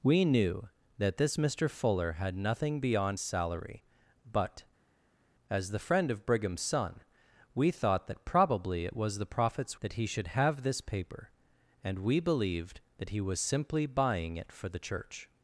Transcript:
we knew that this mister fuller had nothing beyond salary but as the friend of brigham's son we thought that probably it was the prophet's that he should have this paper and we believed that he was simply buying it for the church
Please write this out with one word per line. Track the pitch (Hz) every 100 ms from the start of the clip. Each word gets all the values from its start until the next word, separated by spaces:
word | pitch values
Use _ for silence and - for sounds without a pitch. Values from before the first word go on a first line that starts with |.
we | 131 175
knew | 175 127 95 95 - _ _ -
that | 101 -
this | 147 -
mister | 151 - 156
fuller | - 120 95 85
had | 80 95
nothing | 92 104 113 151 151
beyond | 127 107 98 98
salary | - 92 85 85 - 113 _ _ _ _ 117
but | 107 92 - - _ _ _ _ _ _ _ _
as | 98 92
the | 104
friend | - 180 160
of | 107 -
brigham's | 117 104 87
son | - 147 95 - _ _ _ _ _
we | 120 156
thought | - 110 95 -
that | 107 -
probably | 175 185 104 92 87
it | 85
was | 113 107 101
the | 101
prophet's | - 117 - 131 -
that | 104
he | - 110
should | - 85
have | 131 147 143
this | 131 -
paper | - 101 90 - 110 _ _ _ _ _
and | 95 95
we | 101 151
believed | 170 151 98 85 85 - _ -
that | 92
he | 104
was | 95 90
simply | - 139 147 156 147
buying | 135 131 95 82 82
it | -
for | - 92
the | 87
church | - 92 - - - _